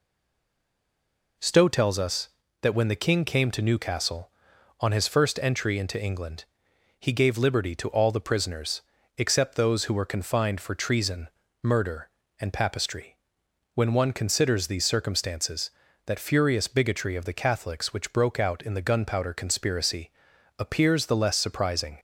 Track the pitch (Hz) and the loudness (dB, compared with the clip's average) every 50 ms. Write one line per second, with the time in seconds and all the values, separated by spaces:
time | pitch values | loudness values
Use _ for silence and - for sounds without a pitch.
0 | _ _ _ _ _ _ _ _ _ _ _ _ _ _ _ _ _ _ _ _ | _ _ _ _ _ _ _ _ _ _ _ _ _ _ _ _ _ _ _ _
1 | _ _ _ _ _ _ _ _ - - - 170 175 180 - - 110 104 95 98 | _ _ _ _ _ _ _ _ -6 4 6 6 6 6 4 2 2 2 2 0
2 | 92 90 - - - - _ _ _ _ _ _ - 120 107 113 117 107 104 - | -2 -2 -2 -6 -6 -8 _ _ _ _ _ _ 0 2 2 4 2 2 0 0
3 | - 170 170 175 165 - - 135 131 123 - - 107 113 117 113 - - 87 82 | 2 2 2 2 0 0 0 2 2 2 0 0 2 2 2 0 0 -4 -4 -2
4 | - - 85 85 87 _ _ _ _ _ _ _ _ _ _ _ - 113 104 107 | -4 -4 -6 -6 -10 _ _ _ _ _ _ _ _ _ _ _ 0 2 2 2
5 | 98 - - 147 151 139 - - 135 131 127 - - 110 101 101 98 95 - 107 | 0 2 4 4 4 4 0 -2 0 0 0 0 0 -2 -2 0 -2 -4 -4 -4
6 | 104 98 95 90 85 82 82 82 - _ _ _ _ _ _ _ _ _ _ _ | -4 -4 -4 -4 -6 -8 -10 -12 -16 _ _ _ _ _ _ _ _ _ _ _
7 | - 139 123 120 131 131 117 113 123 139 127 117 92 87 85 - - - - 110 | -4 -2 2 4 4 4 4 2 2 2 2 2 0 0 -6 -4 -6 -2 2 2
8 | 107 113 110 110 - - 117 104 - 92 85 80 76 - - - _ _ _ _ | 2 4 2 0 -2 0 0 0 0 -4 -6 -8 -6 -6 -8 -8 _ _ _ _
9 | _ _ _ - 120 - - 139 135 - - - 117 113 117 107 - - 110 101 | _ _ _ -4 -2 0 2 2 0 0 0 0 2 2 2 0 0 -2 -2 -2
10 | 98 - - 101 90 - - 117 110 107 98 92 - - 98 - - - 123 117 | -2 -2 -4 -6 -4 0 0 0 0 0 -2 -4 -6 -8 -6 -6 -2 0 0 0
11 | 101 98 90 87 82 - _ _ _ _ _ _ - 117 120 117 101 90 80 80 | 0 -2 -6 -8 -10 -14 _ _ _ _ _ _ 0 2 2 2 2 -2 -6 -8
12 | - _ _ _ _ _ _ _ 107 98 - - 113 101 - - - - - - | -12 _ _ _ _ _ _ _ -6 -6 -2 0 -2 -2 0 -4 -6 -6 -6 -12
13 | - - _ _ _ _ _ _ _ _ _ _ _ _ _ - 117 113 113 123 | -14 -16 _ _ _ _ _ _ _ _ _ _ _ _ _ 0 2 4 4 2
14 | 127 131 123 - 113 101 - - - 127 117 101 87 - 98 92 - - - 113 | 2 2 0 -2 -2 0 2 2 4 4 2 0 0 -2 -4 -2 0 0 0 0
15 | - 107 92 - - 95 85 80 - - 82 - - - _ _ _ _ _ _ | 0 0 -2 -2 -4 -4 -6 -4 -6 -6 -4 -6 -8 -8 _ _ _ _ _ _
16 | _ - 104 - - - 147 147 151 143 127 107 - - - 135 123 110 101 - | _ -6 -6 -6 -2 0 2 2 4 4 2 0 -2 0 2 2 2 2 0 -2
17 | - 98 90 90 85 - 87 - - 127 120 - - 90 82 - - - - 101 | -4 -4 -4 -4 -4 -6 -6 0 0 0 0 0 -4 -10 -8 -6 -6 -6 -4 -6
18 | - - - 120 120 123 - - 107 92 87 - - 113 101 95 90 - 117 117 | -8 -2 2 2 2 2 2 0 0 0 -2 -4 -6 -6 -4 -2 0 0 0 0
19 | 107 - - 95 90 87 82 - - 90 - - - 104 92 87 80 - - 85 | 0 0 -2 -2 -2 -4 -6 -6 -4 -4 -4 -2 -2 -2 -2 0 -2 -2 -4 -4
20 | 80 - _ _ _ _ _ _ _ _ _ - 101 _ - - 156 160 165 151 | -12 -14 _ _ _ _ _ _ _ _ _ -8 -8 _ 0 2 4 4 4 2
21 | - - 120 110 107 104 - - - 104 - - 101 90 87 82 85 76 73 - | 2 0 0 2 2 2 0 0 -2 -4 -2 -2 -2 0 0 -2 -4 -6 -10 -14